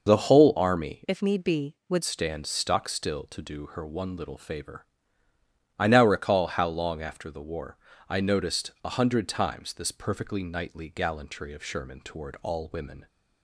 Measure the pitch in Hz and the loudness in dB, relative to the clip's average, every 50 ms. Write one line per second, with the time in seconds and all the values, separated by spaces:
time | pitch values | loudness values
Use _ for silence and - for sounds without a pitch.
0 | _ 101 107 104 - - 135 143 151 135 - - 92 92 90 85 78 69 - - | _ 6 6 6 8 8 10 10 10 10 8 4 2 2 2 0 -2 -6 -8 -8
1 | - - 190 - 208 196 202 196 175 196 165 151 143 156 - _ _ _ 180 175 | -6 -6 -4 -2 0 -2 -2 0 0 0 0 0 -2 -6 -10 _ _ _ -2 -2
2 | - - - - 85 80 78 78 73 - - - - - 90 95 - - - - | -2 -2 -4 -4 -4 -4 -4 -6 -8 -6 -6 -4 0 0 0 0 0 -4 -10 -6
3 | - 95 76 69 - - - - 76 - - 73 73 - - - 80 78 76 90 | -4 -4 -4 -4 -8 -10 -12 -14 -12 -10 -10 -10 -10 -10 -10 -10 -10 -8 -6 -6
4 | 92 92 92 82 80 73 73 - - - 82 76 73 - 73 - _ _ _ _ | -6 -6 -6 -8 -10 -10 -12 -14 -10 -10 -10 -10 -10 -12 -16 -18 _ _ _ _
5 | _ _ _ _ _ _ _ _ _ _ _ _ _ _ _ - 104 107 117 127 | _ _ _ _ _ _ _ _ _ _ _ _ _ _ _ 0 4 6 8 8
6 | 123 107 95 - - - 101 92 85 82 - - 87 85 80 82 85 85 82 78 | 8 8 4 2 2 2 2 2 2 0 0 0 0 0 0 -2 -2 -4 -4 -4
7 | 78 78 - - - 80 73 73 73 78 82 80 71 - - _ _ - - - | -8 -10 -10 -10 -14 -14 -12 -12 -10 -8 -8 -8 -8 -10 -16 _ _ -20 -20 -20
8 | - _ - 98 98 98 101 98 87 82 - - - - _ _ - 98 - - | -12 _ -2 0 2 2 2 2 2 0 -4 -4 -6 -8 _ _ -10 -6 0 2
9 | 123 123 120 117 101 - - - 101 78 57 - - - - - 85 - - _ | 2 2 2 0 -2 -2 -2 -2 -2 -2 -2 -8 -12 -14 -12 -6 -8 -8 -8 _
10 | - 107 101 - 113 - 107 98 92 87 82 85 - - _ 80 80 76 _ - | -6 -6 -4 -4 -6 -6 -6 -6 -6 -4 -6 -6 -6 -8 _ -14 -14 -10 _ -2
11 | 90 85 78 76 71 71 - - - 71 73 73 - - - 80 67 65 65 69 | -2 -2 -2 -6 -10 -12 -12 -12 -10 -12 -12 -12 -12 -8 -8 -8 -8 -8 -14 -16
12 | _ - - 82 80 80 78 - - - 85 82 80 78 - 85 73 69 69 67 | _ -14 -12 -10 -10 -10 -12 -8 -6 -6 -6 -6 -6 -8 -8 -8 -8 -10 -14 -18
13 | - _ _ _ _ _ _ _ | -20 _ _ _ _ _ _ _